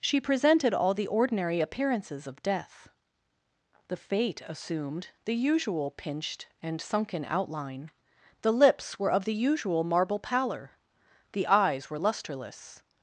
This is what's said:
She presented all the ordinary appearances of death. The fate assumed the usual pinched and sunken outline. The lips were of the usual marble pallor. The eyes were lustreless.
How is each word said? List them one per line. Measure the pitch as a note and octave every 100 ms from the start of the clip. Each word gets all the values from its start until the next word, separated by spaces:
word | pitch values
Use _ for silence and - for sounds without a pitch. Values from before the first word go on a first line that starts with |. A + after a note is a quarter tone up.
She | - C#4
presented | C4+ C4+ D4 D#4+ B3+
all | G3 F#3
the | G3 G#3
ordinary | A3 B3+ G#3 F3 E3+
appearances | D#3 - C#4 A#3 - C#3
of | C#3 C3
death. | G3 F#3 - - - _ _ _ _ _ _ _ _ _ -
The | F3
fate | - G3 A#3 - -
assumed | D#3+ - D#3+ C#3+ D#3 - _ -
the | A#3
usual | C4+ D#4 A#3 E3 C#3+
pinched | - D#3+ D3 - - - _
and | E3 D#3+
sunken | - G#3+ G#3+ E3 D3
outline. | E3 - D#3 C#3 C3 D#3 _ _ _ _ _
The | A3
lips | A#3 C#4 - - -
were | G3
of | G3 F#3+
the |
usual | G#3+ B3+ D4+ G3+ E3
marble | E3 E3+ F#3 G#3
pallor. | - B3 C4 C3+ C3 _ _ _ _ _ _
The | G3+ -
eyes | G3+ F#3+ C3+ -
were | D3+
lustreless. | F#3+ A3 - C3+ A2 - - - _ _